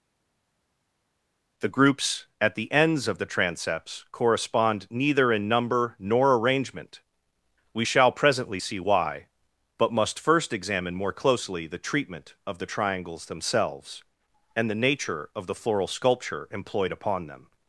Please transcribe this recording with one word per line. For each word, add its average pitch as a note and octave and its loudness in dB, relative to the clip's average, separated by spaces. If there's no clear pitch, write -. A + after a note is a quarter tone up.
The G#2+ 0
groups - 2
at G#2+ 2
the - -6
ends D#3 4
of G2+ -4
the G2 -2
transepts E2+ -2
correspond A2 0
neither C3 2
in G#2 0
number A#2+ 0
nor B2 4
arrangement; B2 -2
we A2+ -2
shall B2+ 6
presently A#2 0
see G2 -8
why, F2 0
but A2 4
must A2 0
first D#3+ 2
examine F#2 -4
more F#2+ -2
closely G2 0
the E2+ -10
treatment F2+ -6
of F#2+ -8
the F#2 -6
triangles F2+ -4
themselves, D#2+ -4
and A2+ 0
the G#2 -2
nature A2+ -2
of F#2+ -8
the F#2+ -4
floral G2+ 0
sculpture B2 -2
employed G2 -4
upon F#2 -4
them. C2+ -18